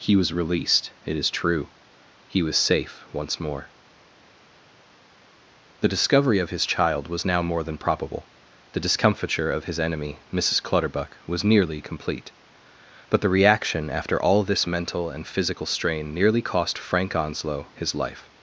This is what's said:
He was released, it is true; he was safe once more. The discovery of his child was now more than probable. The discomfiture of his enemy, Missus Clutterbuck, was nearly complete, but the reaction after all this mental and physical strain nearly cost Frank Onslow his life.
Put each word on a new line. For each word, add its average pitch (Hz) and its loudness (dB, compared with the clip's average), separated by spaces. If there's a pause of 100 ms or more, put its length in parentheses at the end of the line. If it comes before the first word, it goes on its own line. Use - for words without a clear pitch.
He 101 4
was 87 2
released, 82 -2 (100)
it 78 -4
is 71 -2
true; 85 -2 (540)
he 95 0
was 78 -2
safe - 0
once 73 -6
more. 73 -6 (2000)
The 98 2
discovery 135 4
of 87 -2
his 87 -4
child 80 0
was 85 -4
now 90 2
more 85 0
than 78 -6
probable. - -4 (420)
The - -4
discomfiture 82 0
of 76 -4
his 80 -4
enemy, 76 -4 (100)
Missus - 0
Clutterbuck, 78 -2 (100)
was 87 -2
nearly 92 4
complete, - -8 (800)
but - 4
the 101 2
reaction 95 4
after 80 -2
all 101 4
this 98 0
mental 87 -2
and 73 -8
physical 87 -2
strain 78 -4
nearly 107 4
cost - -2
Frank - -2
Onslow 76 -2
his - -6
life. - -6 (140)